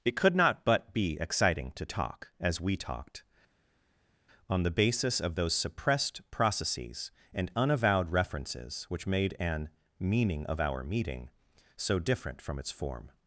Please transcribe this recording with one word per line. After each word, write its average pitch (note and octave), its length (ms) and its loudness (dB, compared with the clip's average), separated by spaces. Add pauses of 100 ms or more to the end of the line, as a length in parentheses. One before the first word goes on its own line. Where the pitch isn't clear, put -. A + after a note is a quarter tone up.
It - 120 0
could F#3+ 200 6
not E3+ 300 2
but - 300 2
be E2+ 260 0
exciting D#2+ 560 0
to - 80 -8
talk, - 560 -6
as F2 200 0
we F#2 180 0
talked, - 460 -10 (1300)
on F#2 140 4
the E2+ 60 4
basis A2+ 500 2
of E2 160 -2
those E2+ 180 0
suppressed - 680 -2 (120)
processes - 800 -2 (200)
and F2+ 220 -2
unavowed A2 560 4
references C#2 760 -2
which F2+ 180 -4
made F#2+ 320 2
an D#2 300 -2 (320)
meaning F#2 460 2
of E2 120 -2
our C#2 240 0
meeting C#2+ 480 -4 (460)
so F#2+ 240 0
different E2 400 -2
from C#2+ 180 -6
its - 140 -8
form. C2+ 400 -8 (140)